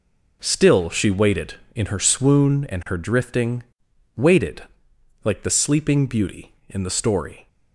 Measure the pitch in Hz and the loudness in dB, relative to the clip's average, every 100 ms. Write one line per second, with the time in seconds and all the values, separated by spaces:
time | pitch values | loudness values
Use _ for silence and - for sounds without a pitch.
0 | _ _ _ _ - - 190 113 82 - | _ _ _ _ -8 2 4 4 0 -2
1 | 110 95 107 92 76 - _ - 101 95 | 0 2 0 0 -6 -14 _ -6 -4 -2
2 | - - 131 143 139 143 143 90 - 87 | -2 2 4 4 4 0 -4 -8 -6 -8
3 | 90 123 - 123 117 120 - _ _ _ | -2 -2 0 -4 -2 -6 -12 _ _ _
4 | _ - 143 180 82 - - _ _ _ | _ 0 4 4 2 -10 -20 _ _ _
5 | _ _ 110 95 92 - - 151 151 143 | _ _ -4 -4 -2 -2 0 0 2 0
6 | 131 113 95 - - _ _ 98 92 - | 0 0 -2 -6 -20 _ _ -6 -4 -2
7 | 120 95 71 - _ _ _ | 0 -2 -4 -16 _ _ _